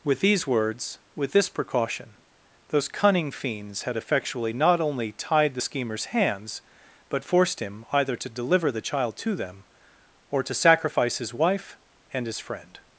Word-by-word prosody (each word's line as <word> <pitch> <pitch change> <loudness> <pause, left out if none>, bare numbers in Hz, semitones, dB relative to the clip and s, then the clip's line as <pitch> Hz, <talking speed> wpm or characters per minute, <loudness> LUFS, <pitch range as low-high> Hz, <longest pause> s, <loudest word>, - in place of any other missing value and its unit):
With 140 -4 +1
these 195 -5 +4
words, 110 -2 -1 0.2
with 140 -2 -3
this 200 +1 +5
precaution, 120 -9 -3 0.5
those 145 -2 +2
cunning 180 -7 +3
fiends 105 -7 -6
had 125 - -4
effectually 115 +1 -1
not 160 +8 +4
only 130 -8 -2
tied 150 +6 +2
the 125 - -4
schemer's 120 -5 -3
hands, 110 - -1 0.5
but - - -2
forced 180 0 +3
him 105 +2 -8
either 140 -3 +2
to - - -7
deliver 135 +7 +1
the 110 - -4
child 125 -2 -2
to 225 -3 -2
them 95 - -9 0.6
or 140 -2 +1
to - - -5
sacrifice 160 -7 +5
his 120 -2 -6
wife 185 +8 0 0.4
and 125 -2 -2
his 110 -1 -4
friend. - - -11
135 Hz, 160 wpm, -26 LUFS, 115-165 Hz, 0.6 s, this